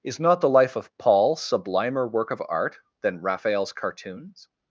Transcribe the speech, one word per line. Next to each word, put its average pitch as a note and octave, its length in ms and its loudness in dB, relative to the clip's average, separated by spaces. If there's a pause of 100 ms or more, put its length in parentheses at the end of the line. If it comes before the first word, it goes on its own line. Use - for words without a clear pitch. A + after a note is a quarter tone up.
Is C3 160 -10
not F3 220 2
the D3+ 80 4
life C3 260 4
of - 220 -8
Paul A2 380 4
sublimer A#2 720 -2
work A2 240 -2
of B2+ 180 -6
art F2 300 -4 (220)
than F#2 200 -4
Raphael's F#2+ 500 -2
cartoons? A2 760 -12 (240)